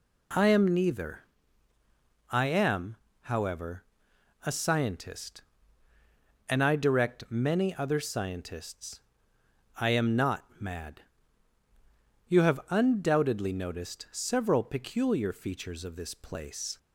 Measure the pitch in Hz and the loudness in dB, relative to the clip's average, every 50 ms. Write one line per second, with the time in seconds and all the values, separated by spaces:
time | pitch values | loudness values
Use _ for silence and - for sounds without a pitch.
0 | _ _ _ _ _ _ - 185 202 214 214 202 202 185 175 180 185 180 131 101 | _ _ _ _ _ _ 2 4 6 6 8 6 6 6 4 4 2 2 0 -2
1 | 82 78 76 - - _ _ _ _ _ _ _ _ _ _ _ _ _ _ _ | -6 -8 -8 -14 -20 _ _ _ _ _ _ _ _ _ _ _ _ _ _ _
2 | _ _ _ _ _ _ - 123 131 139 156 196 214 156 104 92 87 104 113 _ | _ _ _ _ _ _ 0 0 2 2 2 2 2 2 2 0 -4 -8 -12 _
3 | _ _ _ _ _ - 120 113 104 95 87 80 85 85 87 90 _ _ _ _ | _ _ _ _ _ -2 0 0 0 0 -2 -4 -6 -8 -8 -10 _ _ _ _
4 | _ _ _ _ _ _ _ _ - 151 - - - - 160 156 139 110 90 - | _ _ _ _ _ _ _ _ -8 -6 -6 -4 -2 0 0 0 0 -2 -4 -6
5 | - - - - - - _ - _ _ _ _ _ _ _ _ _ _ _ _ | -12 -14 -14 -14 -14 -16 _ -20 _ _ _ _ _ _ _ _ _ _ _ _
6 | _ _ _ _ _ _ _ _ _ - 131 131 135 143 151 147 139 143 131 127 | _ _ _ _ _ _ _ _ _ -2 0 2 2 2 2 2 2 4 4 4
7 | 120 117 - - - - 117 117 123 143 165 180 190 190 180 - 143 135 151 147 | 2 0 -2 -12 -12 -6 -2 0 0 2 2 2 0 -2 -2 -4 -2 -2 -2 -2
8 | 143 - - 117 98 95 92 90 - - 85 80 - - - _ - - - - | -2 -4 -4 -4 -4 -4 -6 -8 -10 -12 -14 -14 -14 -16 -18 _ -16 -16 -16 -18
9 | _ _ _ _ _ _ _ _ _ _ _ _ _ _ _ - 117 117 117 120 | _ _ _ _ _ _ _ _ _ _ _ _ _ _ _ -2 0 2 2 2
10 | 117 117 113 120 135 139 110 - - _ - - 110 95 87 85 78 76 76 - | 2 2 2 2 2 0 0 -4 -8 _ -14 -10 -8 -8 -8 -8 -10 -14 -16 -20
11 | - _ _ _ _ _ _ _ _ _ _ _ _ _ _ - _ - _ _ | -20 _ _ _ _ _ _ _ _ _ _ _ _ _ _ -20 _ -20 _ _
12 | _ _ _ _ _ _ 175 180 165 165 143 - - - 175 208 240 262 254 208 | _ _ _ _ _ _ 4 6 6 6 2 0 -4 -2 2 2 4 4 2 2
13 | 170 165 151 156 151 131 117 101 98 95 92 92 92 90 82 87 87 - - - | 2 2 4 4 4 2 0 0 -2 -2 -2 -2 -4 -4 -6 -6 -8 -10 -12 -16
14 | - - - - - - 240 254 233 214 165 123 110 - - 131 - - - 233 | -18 -14 -10 -8 -4 -2 -2 0 2 4 2 2 2 0 -6 -8 -8 -4 -4 -2
15 | 262 262 226 147 104 95 - - - 98 92 - - 90 85 82 90 90 82 87 | 0 0 0 0 0 -2 -4 -4 -6 -8 -8 -6 -8 -10 -10 -8 -10 -10 -10 -10
16 | 85 - - _ - - 92 90 76 69 - - - - - - _ _ | -12 -12 -12 _ -12 -10 -10 -10 -10 -10 -10 -10 -10 -10 -10 -12 _ _